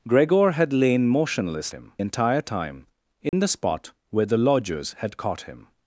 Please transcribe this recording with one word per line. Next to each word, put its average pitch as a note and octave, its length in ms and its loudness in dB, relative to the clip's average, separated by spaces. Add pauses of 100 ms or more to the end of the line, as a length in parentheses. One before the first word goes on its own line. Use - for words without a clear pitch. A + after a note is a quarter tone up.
Gregor D#3 440 4
had D3+ 220 0
lain B2+ 340 4
motionless A2 600 -2
him A#1+ 280 -16
entire A#2 460 0
time D#2 420 -8 (380)
in D#3 160 -2
the G3 80 0
spot - 460 -4 (180)
where G#2+ 160 2
the A2+ 100 2
lodgers A2+ 640 0
had G#2+ 180 -6
caught F#2+ 260 -6
him. A#1+ 260 -18 (180)